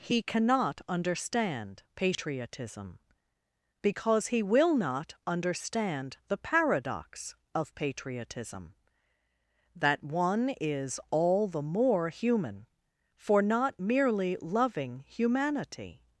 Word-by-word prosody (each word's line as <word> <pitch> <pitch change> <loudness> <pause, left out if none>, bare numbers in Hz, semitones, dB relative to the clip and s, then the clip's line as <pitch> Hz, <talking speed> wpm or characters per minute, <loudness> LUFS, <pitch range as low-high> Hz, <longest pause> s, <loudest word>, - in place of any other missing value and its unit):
He 235 -2 +1
cannot 230 - +2
understand 175 - -2
patriotism, 125 - -4 0.9
because 215 +1 +2
he 235 -1 +1
will 275 - +5
not 160 - -2
understand 175 - -2
the 200 - -1
paradox 330 - 0 0.2
of 155 -2 -3
patriotism; 120 - -7 1.0
that 145 -4 +3
one 180 - 0
is 140 -4 -3
all 175 +7 +4
the 170 -7 -4
more 180 - +2
human 165 - -1 0.5
for 205 -1 +4
not 230 +5 +1
merely 210 -4 +2
loving 160 - -1
humanity. 235 - -2
180 Hz, 95 wpm, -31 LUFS, 140-230 Hz, 1.0 s, will